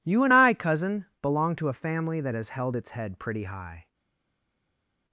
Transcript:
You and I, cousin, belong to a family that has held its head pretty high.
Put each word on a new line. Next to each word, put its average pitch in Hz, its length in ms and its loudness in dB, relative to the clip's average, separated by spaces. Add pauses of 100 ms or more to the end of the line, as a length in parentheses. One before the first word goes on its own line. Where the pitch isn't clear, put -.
You 208 200 2
and 262 100 6
I, 254 220 8
cousin, 180 540 -2 (140)
belong 151 360 0
to 156 100 -4
a 135 60 -2
family 160 480 -4
that 135 120 -2
has 113 160 -6
held 127 280 -4
its - 160 -6
head 107 260 -8
pretty 107 280 -6
high. 87 420 -12 (1200)